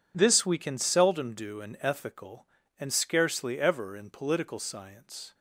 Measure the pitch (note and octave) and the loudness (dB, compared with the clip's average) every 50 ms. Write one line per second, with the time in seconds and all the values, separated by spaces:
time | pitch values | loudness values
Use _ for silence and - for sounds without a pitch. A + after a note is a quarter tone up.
0 | _ _ _ F3 F#3+ A#3 A3 - - F#3 F3 D#3 - D3+ C3+ B2 - - - F3 | _ _ _ 4 6 6 6 4 4 2 -2 -2 -2 -6 -6 -4 -2 2 6 6
1 | F3+ F#3+ F#3 D#3 C3+ A#2+ A2 G#2 A2 G#2 G#2 G#2+ G#2 G#2 A#2 - - C3+ C#3+ - | 6 6 4 0 -4 -6 -6 -8 -8 -8 -8 -10 -10 -12 -10 -2 -2 -2 -2 -2
2 | - A2+ _ - G2 F#2 G#2+ - _ _ _ _ _ _ _ _ C#3+ C#3 C3 - | -8 -12 _ -12 -16 -16 -16 -18 _ _ _ _ _ _ _ _ -6 -2 -2 -2
3 | - - - E3 E3 D#3+ - - - B2 B2 D3 C#3+ E3 F3 C3 G#2 F#2+ G2 G2+ | 0 2 2 2 2 2 0 -4 -4 -4 -2 2 2 2 2 2 -8 -10 -10 -14
4 | G#2 G2+ - - C#3 C#3 D#3+ E3+ D#3 - A#2+ G#2 - - - G#2+ G2 G2 G2 A2+ | -14 -16 -14 -8 -2 -2 -2 -2 -2 -6 -8 -8 -8 -8 -10 -10 -14 -16 -20 -20
5 | _ _ - - - - _ _ | _ _ -16 -16 -16 -16 _ _